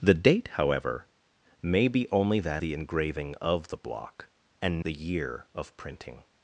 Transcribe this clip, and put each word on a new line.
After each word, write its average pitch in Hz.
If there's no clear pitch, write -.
The 95
date, 143
however, 67
may 92
be 127
only 104
that 78
the 78
engraving 76
of 85
the -
block, 57
and 85
the 82
year 76
of -
printing. -